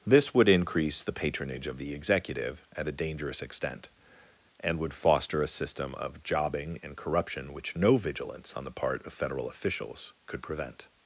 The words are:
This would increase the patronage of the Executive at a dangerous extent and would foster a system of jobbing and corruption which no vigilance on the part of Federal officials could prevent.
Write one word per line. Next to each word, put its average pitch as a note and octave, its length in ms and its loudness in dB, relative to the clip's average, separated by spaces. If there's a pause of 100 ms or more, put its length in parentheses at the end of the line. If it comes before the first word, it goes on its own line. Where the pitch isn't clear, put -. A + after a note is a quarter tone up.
This C#3 280 6
would A2+ 160 8
increase F2 540 4
the - 100 -4
patronage C2+ 540 -4
of B1+ 100 -8
the C#2+ 160 -6
Executive D2 680 -2 (120)
at D2+ 120 -4
a D2 40 -2
dangerous D2 520 -4
extent C2 460 -6 (680)
and E2 200 0
would D#2 160 -2
foster D2+ 480 4
a D2 40 0
system C#2 480 -2
of D2 280 -8
jobbing D2+ 580 -2
and D2 160 -12
corruption D2+ 560 -2
which C#2+ 220 -8
no G#2 220 6
vigilance - 580 -6
on - 80 -6
the C2 80 -8
part - 340 -2
of - 80 -12
Federal C2+ 340 -4
officials - 680 -6 (120)
could - 160 -10
prevent. C#2+ 460 -8 (180)